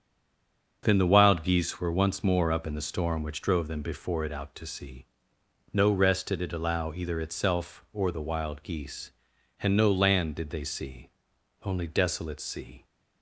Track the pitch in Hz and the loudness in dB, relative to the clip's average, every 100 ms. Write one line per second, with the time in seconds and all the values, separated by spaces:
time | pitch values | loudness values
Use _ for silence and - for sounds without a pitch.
0 | _ _ _ _ _ _ _ _ 110 101 | _ _ _ _ _ _ _ _ 2 4
1 | 90 101 101 87 85 90 85 - 87 85 | 8 8 8 6 2 0 0 -4 -2 2
2 | 98 - 98 90 82 80 80 76 - - | 2 2 0 2 2 0 -2 -6 -6 -2
3 | 85 82 78 - - 90 80 78 76 78 | -2 -2 -4 -4 0 0 0 -4 -6 -6
4 | - 82 78 71 71 - 85 - 71 65 | -4 -2 -2 -6 -10 -12 -12 -12 -12 -14
5 | - _ _ _ _ _ _ 98 101 95 | -18 _ _ _ _ _ _ 0 2 4
6 | 95 92 - 90 87 80 82 85 80 80 | 2 2 -2 -4 -4 -2 -2 -2 -4 -4
7 | 87 82 80 - 98 87 82 - _ 104 | -4 -4 -4 -2 0 0 -4 -16 _ -4
8 | 95 80 76 80 78 73 - 82 69 - | -2 -2 -4 -2 -4 -8 -8 -8 -8 -12
9 | - _ _ _ _ _ 101 101 110 95 | -16 _ _ _ _ _ 0 4 4 4
10 | 98 95 82 78 78 78 73 - 69 62 | 4 4 0 -4 -6 -6 -6 -8 -10 -10
11 | - _ _ _ _ _ 101 92 82 95 | -20 _ _ _ _ _ -4 -4 0 0
12 | 90 - 80 73 - - 65 64 _ _ | 0 0 -8 -8 -10 -10 -12 -16 _ _
13 | _ _ | _ _